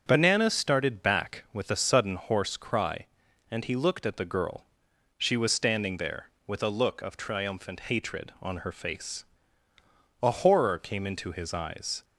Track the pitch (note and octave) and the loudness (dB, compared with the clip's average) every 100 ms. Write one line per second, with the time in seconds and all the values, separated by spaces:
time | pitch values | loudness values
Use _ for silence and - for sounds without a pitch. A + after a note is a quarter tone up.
0 | - C#3+ E3+ G3+ A3 - - C3+ C3+ G#2 | 4 6 6 6 4 2 2 2 2 2
1 | G2+ G2 - - - G#2 - G#2 - C3 | 2 2 0 -14 -8 -8 -2 -2 4 4
2 | G2+ F#2 - A2 F#2+ - - A2+ F2 D#2+ | 4 -4 0 0 0 -6 -4 -2 0 -4
3 | - _ _ _ _ A2+ A2+ B2+ E3 F#3 | -12 _ _ _ _ -6 -2 0 0 0
4 | A2 - F2+ F#2+ E2 - _ _ _ _ | -4 -4 -4 -2 -2 -6 _ _ _ _
5 | _ _ - A#2+ A2+ - A#2+ A2 G2+ F2+ | _ _ -2 2 2 4 2 2 0 -2
6 | E2+ - - _ - G2+ A2 G#2 B2 - | -4 -6 -12 _ -8 -2 -2 2 0 0
7 | F#2+ - - G#2 G2 F#2 - F2+ - G#2+ | -10 -8 -6 -2 -2 -6 -10 -12 -2 -2
8 | - F#2 - - F#2+ F2+ F2+ - F2+ D#2 | -2 -8 -10 -10 -8 -6 -8 -6 -8 -8
9 | - - - _ _ _ _ _ _ _ | -10 -12 -14 _ _ _ _ _ _ _
10 | _ _ B2 A#2 F3+ G3 A2+ E2+ - G2+ | _ _ 0 4 6 6 4 0 -2 -4
11 | G2 G2 F2+ F2 E2 F2 D#2+ - - - | -2 -4 -6 -6 -6 -4 -6 -8 -8 -8
12 | _ | _